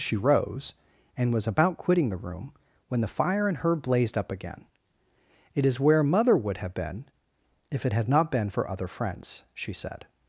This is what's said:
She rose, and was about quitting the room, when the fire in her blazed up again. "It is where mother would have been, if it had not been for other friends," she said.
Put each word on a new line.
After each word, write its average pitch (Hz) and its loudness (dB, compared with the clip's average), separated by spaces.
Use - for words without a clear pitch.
She - -2
rose, 123 0
and 123 0
was 110 0
about 160 2
quitting 175 2
the 92 -4
room, 90 -8
when 123 0
the 110 2
fire 196 0
in 185 0
her 165 2
blazed 123 2
up 101 -2
again. - -10
"It 139 2
is 127 2
where 151 6
mother 202 4
would 104 -2
have 92 -6
been, 87 -6
if 139 -4
it 120 2
had 110 0
not 156 4
been 107 0
for 107 -4
other 95 -6
friends," - -6
she - -10
said. - -10